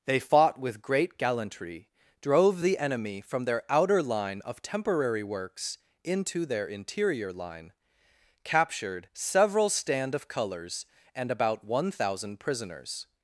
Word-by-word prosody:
They 135 -1 +3
fought 150 +1 +6
with 125 -5 -6
great 135 - +1
gallantry, 110 -9 -4 0.3
drove 175 +6 +5
the 185 +2 +3
enemy 115 -9 -3
from 125 +5 -4
their 120 -2 -1
outer 180 +6 +5
line 100 -6 -3
of 120 -1 -10
temporary 150 - -1
works 95 -3 -6 0.3
into 180 -1 -2
their 105 - -2
interior 105 - -2
line, 85 -2 -12 0.7
captured 95 - +1
several 210 +2 +4
stand 135 -8 0
of 145 - -6
colors 90 -4 -5 0.3
and 125 -1 -5
about 110 -4 0
one 125 - -1
thousand 100 - -4
prisoners. - - -6
125 Hz, 130 wpm, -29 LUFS, 100-165 Hz, 0.7 s, fought